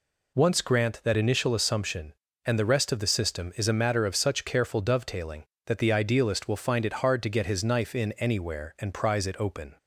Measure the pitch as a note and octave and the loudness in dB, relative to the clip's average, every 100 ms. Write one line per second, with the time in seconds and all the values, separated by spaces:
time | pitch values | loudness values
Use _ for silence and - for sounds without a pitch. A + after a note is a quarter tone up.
0 | _ _ _ B2+ E3+ F#3 - B2 A#2 - | _ _ _ 2 4 2 2 2 2 0
1 | A#2 A2 A2 B2+ C3+ A2+ - A2 G2 F2 | 2 2 4 2 0 0 0 0 -2 -6
2 | D#2 - _ _ - A2+ G#2 C#3 - A2+ | -10 -18 _ _ -2 0 2 2 0 -2
3 | G2+ - G#2+ - F2 - G#2+ A2 A#2 A#2+ | 0 0 -2 -4 -8 -2 0 2 2 2
4 | G#2 - C#3+ - - B2+ A#2+ A#2 G2+ B2+ | 0 2 0 -2 -2 -2 0 -2 0 -2
5 | - F#2+ D#2+ D2+ - _ - A2+ A2+ G#2+ | -2 -8 -8 -10 -16 _ -6 0 2 2
6 | G#2+ B2+ A#2 F#2 - G#2 - A#2+ G#2+ - | 2 2 2 0 -4 -4 0 0 0 0
7 | C3 B2+ A2+ A2 F#2+ G2 A2+ B2 G#2 B2+ | 0 2 0 -2 0 0 0 0 0 -2
8 | G#2+ - A#2+ G#2+ E2+ D2+ D2+ - G#2 - | -4 -2 0 0 -2 -8 -10 -8 -8 -2
9 | A2+ G#2+ F#2+ - G#2 - D2 - | 0 0 -2 -4 -4 -4 -14 -14